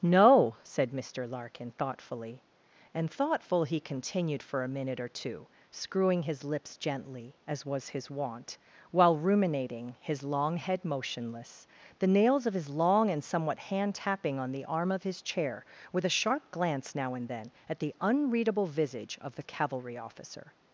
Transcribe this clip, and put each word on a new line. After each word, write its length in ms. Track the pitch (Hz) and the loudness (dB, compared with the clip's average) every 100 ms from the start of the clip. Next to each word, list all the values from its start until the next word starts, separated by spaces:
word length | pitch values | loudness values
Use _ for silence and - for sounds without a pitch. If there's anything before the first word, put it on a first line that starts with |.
'No,' 520 | 175 185 214 262 117 - | 6 10 10 10 8 0
said 300 | - - 127 | -8 -2 0
Mister 340 | 135 - - 120 | -2 -6 -8 -6
Larkin, 420 | 127 117 - 120 | -8 -10 -12 -12
thoughtfully; 720 | - 135 127 - 123 113 127 _ _ _ _ - | -6 -6 -6 -10 -8 -8 -12 _ _ _ _ -8
and 200 | 160 165 | -4 -4
thoughtful 540 | - 285 311 - 180 | -2 0 0 0 0
he 140 | 143 156 | 2 -2
continued 640 | - 135 - 185 165 143 | -4 -8 -4 -2 -2 -2
for 220 | - 139 | -4 -4
a 60 | 127 | -4
minute 300 | 135 131 123 | -4 -4 -4
or 80 | 123 | -6
two, 380 | - 135 90 - _ _ | -8 -8 -8 -14 _ _
screwing 540 | - - 190 190 180 | -14 -4 2 4 2
his 200 | 151 147 | 0 -4
lips 320 | 143 147 - | -4 -4 -6
gently, 600 | - 160 135 - 127 117 _ | -6 -4 -4 -8 -14 -14 _
as 220 | - 147 143 | -8 -8 -4
was 220 | 139 - | -6 -4
his 200 | 139 - | -8 -6
wont, 480 | 139 135 117 - - _ - - | -6 -6 -8 -14 -18 _ -20 -2
while 260 | 170 175 | 6 6
ruminating, 840 | 156 170 202 185 143 127 120 120 127 | 6 4 4 4 0 -2 -6 -10 -10
his 240 | - 143 | -6 -4
long 340 | 139 143 151 170 | -2 0 0 -2
head 260 | - 185 | -2 -4
motionless, 840 | 165 139 - - 117 117 120 - - - - - | -2 -4 -4 -6 -8 -10 -14 -20 -20 -20 -20 0
the 80 | 190 | 4
nails 400 | 196 226 277 233 | 6 6 4 0
of 80 | |
his 120 | 190 143 | -2 -4
long 440 | 143 170 208 220 | 2 4 6 4
and 120 | 151 | 0
somewhat 360 | - 170 156 131 | -2 -2 0 -4
hand 340 | - 196 202 | -4 -2 -2
tapping 460 | 196 202 196 151 135 | -2 -4 -2 -2 -2
on 140 | 127 | -4
the 120 | 135 | -6
arm 260 | 131 160 180 | -4 -2 -2
of 120 | 190 | -2
his 180 | 190 180 | -4 -6
chair, 440 | - - 143 113 - - - | -6 -2 -2 -4 -14 -20 -6
with 100 | 180 | -2
a 60 | 175 | 0
sharp 400 | - 214 285 _ | 0 0 -2 _
glance 460 | 165 170 139 - | -2 0 -2 -4
now 180 | 147 131 | -6 -4
and 160 | 127 120 | -4 -6
then 240 | 117 110 - - | -8 -10 -18 -10
at 120 | 156 | -4
the 140 | 151 - | -4 -2
unreadable 680 | 196 269 285 233 220 208 185 | 0 2 2 2 2 0 0
visage 500 | 147 147 123 107 - | 0 0 -2 -10 -10
of 160 | 135 - | -10 -10
the 80 | |
cavalry 540 | - - 143 131 123 120 | -12 -4 -4 -2 -8 -10
officer. 560 | 113 - - - 151 _ _ | -12 -14 -16 -16 -18 _ _